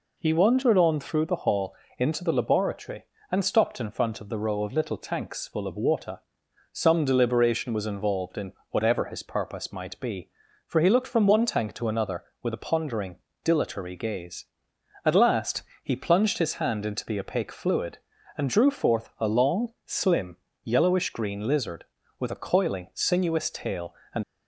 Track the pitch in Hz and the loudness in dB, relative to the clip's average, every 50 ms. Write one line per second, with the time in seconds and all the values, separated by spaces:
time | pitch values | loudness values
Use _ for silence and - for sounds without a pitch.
0 | _ _ _ _ - 156 160 160 185 226 254 262 - 247 208 190 175 165 156 147 | _ _ _ _ -2 0 4 4 4 4 4 4 4 4 6 6 6 4 4 0
1 | - - - 156 156 - - - - 113 104 101 95 95 - - _ _ - _ | -4 -2 0 0 0 0 -2 -2 0 0 0 0 -2 -6 -8 -18 _ _ -4 _
2 | 123 147 151 - 175 170 147 131 110 113 135 175 196 170 117 - - - 110 104 | -2 -2 -2 -2 -2 0 0 0 2 2 2 2 2 -2 -4 -6 -10 -10 -10 -10
3 | _ _ _ _ _ _ - 202 185 - - 226 202 - - - 113 107 - - | _ _ _ _ _ _ -2 -2 -2 2 2 2 2 2 -2 -8 -8 -6 -2 -2
4 | 120 113 107 - 107 101 117 104 107 110 104 104 104 104 120 156 156 - 110 - | -2 -2 -2 -8 -8 -6 -4 -2 -2 -2 0 0 -2 -2 -2 -2 -2 -2 -6 -8
5 | - - 175 156 104 - - - - - - 110 98 98 85 104 113 143 160 - | -4 -6 -4 -4 -4 -8 -10 -12 -12 -6 -6 -4 -4 -4 -4 -2 0 0 0 0
6 | - - 95 - _ _ _ _ _ _ _ _ _ _ _ - - 165 165 170 | -4 -12 -12 -12 _ _ _ _ _ _ _ _ _ _ _ 2 4 4 4 4
7 | 151 131 131 127 127 117 123 120 120 120 117 - - 123 113 107 101 107 101 98 | 4 4 4 4 4 4 4 4 4 4 2 0 -2 -2 -2 -2 -2 -2 -4 -2
8 | 101 104 101 95 92 - - - 101 95 - _ _ _ - 110 110 113 117 113 | 0 0 0 0 -4 -6 -6 -8 -8 -8 -10 _ _ _ -2 2 2 2 2 2
9 | - - - - - - - 107 98 - - 95 - - - 95 92 90 - _ | -2 -4 -6 -12 -12 -6 -4 -4 -4 -4 -8 -10 -10 -10 -8 -8 -8 -10 -8 _
10 | - 123 104 92 90 _ _ _ _ _ _ _ _ _ - 160 151 185 220 254 | -6 -6 -6 -6 -8 _ _ _ _ _ _ _ _ _ 0 2 4 4 4 2
11 | 247 - - 226 208 196 208 214 233 - - 127 110 101 - - 120 113 110 113 | 0 0 0 2 4 6 4 4 2 0 0 -2 -2 -2 -4 -4 -2 -2 0 0
12 | 110 104 92 85 _ _ _ _ - 120 101 - - - 165 160 160 139 120 107 | -2 -2 -4 -8 _ _ _ _ -6 -6 -6 -4 -4 -2 -2 -2 0 -2 -4 -4
13 | 98 92 87 _ _ _ _ _ _ 156 170 151 110 - - 101 90 90 92 87 | -4 -6 -10 _ _ _ _ _ _ 2 2 2 0 -2 -4 -8 -8 -8 -8 -6
14 | - 110 107 92 85 87 - - - _ _ _ _ _ _ _ _ _ _ - | -6 -6 -4 -6 -8 -10 -14 -16 -18 _ _ _ _ _ _ _ _ _ _ -2
15 | _ 160 147 190 233 226 147 113 110 - - - - _ - _ _ - 131 131 | _ 2 4 4 4 4 2 0 -2 -4 -8 -8 -10 _ -20 _ _ -4 -4 -4
16 | - - 170 190 214 208 - - 170 143 - - 165 135 110 104 101 107 104 - | 2 2 2 4 4 0 0 0 -2 -2 -2 -2 -2 -2 -2 -2 -4 -4 -6 -6
17 | - - 110 101 95 - - 123 107 - - - - 175 180 143 87 85 - - | -6 -4 -4 -4 -4 -4 -4 -4 -4 -4 -10 -4 -2 -2 0 0 -2 -6 -8 -14
18 | _ _ _ _ _ - - - 147 131 - 202 254 285 269 - - 127 113 110 | _ _ _ _ _ -12 -6 -4 -2 2 4 4 4 4 2 2 2 2 2 2
19 | - - _ _ 110 107 110 123 127 139 160 208 240 226 _ _ _ - - - | -2 -10 _ _ -2 0 2 2 2 2 2 -2 -2 -4 _ _ _ -10 -8 -2
20 | - 190 175 120 90 90 87 _ _ _ _ _ _ 110 113 127 165 180 180 185 | 2 2 2 2 0 -6 -12 _ _ _ _ _ _ 0 2 4 4 4 2 2
21 | - - - - 113 101 101 101 104 117 147 147 113 95 85 85 - _ _ _ | 0 -4 -4 -4 -4 -4 -4 -4 -2 0 0 0 -2 -4 -8 -10 -14 _ _ _
22 | _ _ _ _ 131 117 117 - - - - 190 196 156 104 92 90 - _ - | _ _ _ _ -4 -4 -4 -8 -2 2 2 2 2 2 -2 -4 -6 -10 _ -6
23 | - - 175 180 185 170 160 160 - - - - - 113 98 87 87 87 _ - | -2 0 0 2 2 0 0 -2 -2 -4 -10 -6 -4 -4 -4 -4 -6 -8 _ -18
24 | - _ - 113 214 _ _ _ _ | -20 _ -6 -6 -6 _ _ _ _